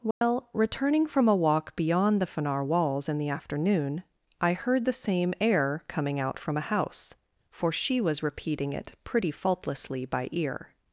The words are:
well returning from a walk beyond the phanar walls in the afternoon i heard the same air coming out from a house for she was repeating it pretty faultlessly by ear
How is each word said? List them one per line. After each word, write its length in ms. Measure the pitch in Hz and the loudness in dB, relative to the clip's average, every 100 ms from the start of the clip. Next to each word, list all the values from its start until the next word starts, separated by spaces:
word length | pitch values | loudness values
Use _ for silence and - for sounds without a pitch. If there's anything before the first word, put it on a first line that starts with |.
well 460 | 220 - 233 240 - | -4 0 0 0 -4
returning 520 | 214 220 - 277 302 | 0 0 0 2 2
from 220 | 311 277 226 | 4 4 4
a 80 | |
walk 400 | 196 160 156 - | 6 4 2 0
beyond 440 | - 160 170 202 208 | -2 0 2 4 2
the 60 | |
phanar 400 | 185 - 147 139 | 0 -2 -2 -2
walls 420 | 139 170 156 139 143 | 0 2 2 0 -2
in 120 | 147 | -2
the 100 | 147 | -2
afternoon 760 | 139 - 147 175 196 143 151 - _ _ _ | -4 -4 0 2 2 0 -4 -10 _ _ _
i 140 | 175 | 0
heard 320 | 175 - 262 | 0 0 2
the 80 | 240 | 2
same 420 | - - 180 180 - | 0 0 2 0 0
air 440 | 220 185 139 151 - | 2 2 2 -2 -4
coming 320 | - 143 143 | -4 -2 -2
out 200 | 135 - | -2 -4
from 180 | - 151 | -4 -4
a 40 | |
house 520 | 143 208 147 - - - _ _ _ | -2 -2 -2 -6 -10 -14 _ _ _
for 220 | - 170 | -4 -2
she 280 | 156 - 254 | -2 -2 0
was 220 | 190 151 | 0 0
repeating 500 | 151 - - 147 143 | -4 -4 -6 -4 -4
it 220 | 139 - - | -6 -10 -16
pretty 300 | - 233 180 | -2 -2 -2
faultlessly 720 | - 190 180 - 139 - 135 | -2 -2 -2 -4 -6 -6 -6
by 240 | 127 127 127 | -4 -4 -4
ear 380 | 175 151 - - _ _ | -4 -4 -6 -12 _ _